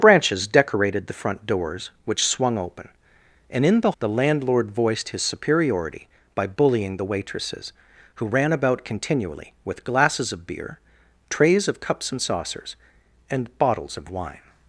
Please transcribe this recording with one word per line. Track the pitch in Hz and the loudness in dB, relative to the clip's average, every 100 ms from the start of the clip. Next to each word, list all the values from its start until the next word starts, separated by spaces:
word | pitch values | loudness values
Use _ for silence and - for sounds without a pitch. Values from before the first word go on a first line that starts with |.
Branches | 214 190 - 95 101 | 10 8 4 -4 2
decorated | 143 139 107 101 98 | 2 4 0 0 -2
the | 95 | -6
front | - 110 95 | -6 -6 -6
doors, | - 98 82 90 - _ | -4 -2 -2 -8 -14 _
which | - 104 | -6 -2
swung | - - 127 110 | -2 0 0 0
open, | 87 - - _ _ _ _ _ _ | -4 -10 -20 _ _ _ _ _ _
and | 123 | 2
in | 147 226 | 4 4
the | 226 - | 2 0
the | 107 | -2
landlord | 110 139 151 131 123 110 | 2 2 2 2 2 0
voiced | 104 113 110 - | 0 0 0 -6
his | 95 | -6
superiority | - - - 160 151 92 82 - - _ _ - | -6 -4 0 0 2 -2 -4 -10 -20 _ _ -6
by | 98 | -4
bullying | 95 143 120 95 95 | 2 2 4 -2 -4
the | |
waitresses, | 98 101 - - - - - _ _ - - | -4 -4 -4 -10 -10 -10 -14 _ _ -20 -20
who | - 110 | -8 -2
ran | 123 147 | 2 2
about | 156 131 123 | 2 0 0
continually | - 110 - 147 92 73 - _ | -4 -8 -2 -2 -2 -8 -16 _
with | - - | -8 -8
glasses | - 123 147 - 127 | 0 2 2 2 -6
of | 90 85 | -8 -10
beer, | 76 - - _ _ _ _ _ | -10 -10 -14 _ _ _ _ _
trays | - 151 196 190 | 4 4 6 2
of | 127 | -4
cups | - 147 - | -4 -4 -4
and | 131 | -6
saucers, | - 87 85 - - - _ _ _ _ _ | -4 -4 -4 -10 -14 -20 _ _ _ _ _
and | 135 120 _ | -4 -4 _
bottles | 135 101 73 - | 2 2 -4 -12
of | 76 | -10
wine. | 92 82 - _ _ | -8 -8 -12 _ _